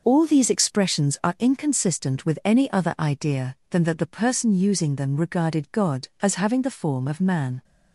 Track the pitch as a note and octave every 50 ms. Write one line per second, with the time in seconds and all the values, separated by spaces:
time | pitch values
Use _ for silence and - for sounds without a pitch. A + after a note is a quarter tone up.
0 | _ A#3 B3+ D4 E4 D4+ D#4 C#4 A#3+ - G3+ - - - - G#3 G3 F3+ - -
1 | D3 C#3+ C#3 - - F3 F3 _ A3 B3+ C#4 - D4 D4+ C4+ - - G3 D#3 -
2 | - C#3 C3 C3 - E3 D3+ - _ G3 A3 B3+ C#4 C4 - F#3+ E3 E3+ - -
3 | D#3+ D3 C#3+ - - D3+ C#3 C3 B2+ C3 C3 _ _ _ - F3+ E3 E3+ D#3+ D#3+
4 | E3 - - - G#3+ B3+ B3 - - A3+ G3+ F3+ F#3+ G3+ G3 F3 E3+ D3 C#3 C3
5 | C#3 C3+ C#3 C#3+ E3+ E3 - F3+ E3 D#3+ D#3 D#3+ D3 _ - A3+ G3+ E3+ C3+ C3
6 | - - _ _ - G3+ - F3+ F#3+ G#3+ B3 C4 B3+ C4+ - - - D#3 C3+ B2+
7 | B2+ C#3 D#3 D#3 F#3 F#3+ F3+ E3 C#3 B2+ B2+ B2+ _ _ _ _ _ _